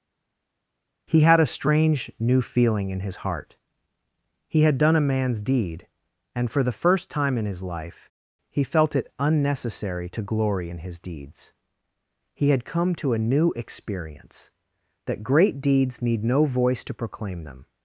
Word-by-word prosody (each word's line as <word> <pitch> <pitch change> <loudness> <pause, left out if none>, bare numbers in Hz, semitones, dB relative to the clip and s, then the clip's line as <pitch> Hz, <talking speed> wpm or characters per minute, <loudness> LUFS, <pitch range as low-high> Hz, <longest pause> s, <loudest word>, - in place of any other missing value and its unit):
He 160 -1 +5
had 165 +1 +7
a 160 - +5
strange 150 0 +1
new 125 +3 +3
feeling 110 -6 +1
in 95 0 -5
his 95 -2 -5
heart. - - -7 0.9
He 155 - +2
had 155 -3 +4
done 155 +3 +4
a 150 -3 +3
man's 130 -4 0
deed, 105 -9 -2 0.5
and 120 -1 -2
for 140 +1 +1
the 125 -1 -3
first 180 +1 +2
time 140 -5 -1
in 105 - -3
his 95 -2 -6
life 85 -2 -9 0.4
he 140 - 0
felt 155 +2 +2
it 135 - -1
unnecessary 135 - 0
to 110 - -6
glory 100 -4 -2
in 85 -1 -9
his 85 0 -9
deeds. 75 -6 -11 0.8
He 145 - +1
had 130 -4 +2
come 170 +3 0
to 135 -7 -1
a 110 -1 -1
new 145 +9 +2
experience, 95 -9 -7 0.5
that 105 - -5
great 140 - +3
deeds 135 -3 +2
need 115 -2 -1
no 135 +6 +3
voice 125 -3 +1
to - - -7
proclaim 100 -6 -7
them. 65 -3 -16
125 Hz, 160 wpm, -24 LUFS, 100-145 Hz, 0.9 s, had